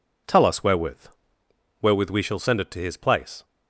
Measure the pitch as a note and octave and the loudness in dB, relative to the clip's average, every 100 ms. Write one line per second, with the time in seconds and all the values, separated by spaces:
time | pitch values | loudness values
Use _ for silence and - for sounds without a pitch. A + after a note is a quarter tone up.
0 | _ _ - F#3 G#2+ - G2+ F#2 D#2+ - | _ _ 0 4 4 2 0 0 -2 -8
1 | - _ _ _ _ _ _ _ G#2+ G2+ | -20 _ _ _ _ _ _ _ 2 2
2 | G2 G2+ F#2+ G2+ - A2+ F#2 F2+ F2 - | 0 -2 -4 -4 -2 -2 -4 -6 -8 -4
3 | C3 G#2 - - _ _ | -2 -2 -4 -20 _ _